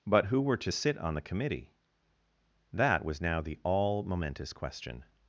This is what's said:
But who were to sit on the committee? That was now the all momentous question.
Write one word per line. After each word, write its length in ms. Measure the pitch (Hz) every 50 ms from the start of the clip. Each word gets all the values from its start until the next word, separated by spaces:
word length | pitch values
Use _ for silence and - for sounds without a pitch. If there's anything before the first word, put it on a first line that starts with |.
| _
But 220 | 104 104 104 -
who 140 | 101 123 131
were 160 | 139 139 123
to 140 | - - 95
sit 280 | 85 - - 147 147
on 160 | - 82 82 78
the 80 | 76
committee? 520 | - - 87 98 135 147 90 64 62 - _ _ _ _ _ _ _ _ _ _ _ _ _ _ _ _ _ _ _ _
That 320 | - 98 131 139 101 - -
was 160 | 80 76 73
now 220 | 85 85 82 82
the 160 | 78 80 76 - _
all 400 | 87 92 98 101 101 104 104 104
momentous 500 | 92 92 90 82 73 69 - - - -
question. 500 | - - 67 - - - 67 60 62 - _ _ _ _